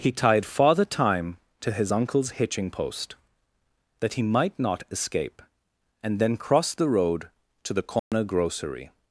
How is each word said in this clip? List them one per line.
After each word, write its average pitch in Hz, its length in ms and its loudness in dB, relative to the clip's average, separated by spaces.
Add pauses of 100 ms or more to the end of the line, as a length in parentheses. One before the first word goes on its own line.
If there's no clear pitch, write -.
He 135 100 2
tied 110 360 4
Father 160 380 4
Time 90 520 0 (220)
to 117 120 -2
his 101 200 0
uncle's 123 480 0
hitching 101 320 -2
post, - 460 -8 (840)
that 110 120 -2
he 131 80 -2
might 120 380 0
not 104 320 -2
escape, - 500 -4 (640)
and 104 160 -2
then 110 180 2
crossed - 400 2
the 165 100 2
road 87 440 0 (320)
to - 100 -8
the 98 80 0
corner - 420 -2
grocery. 82 680 -4 (200)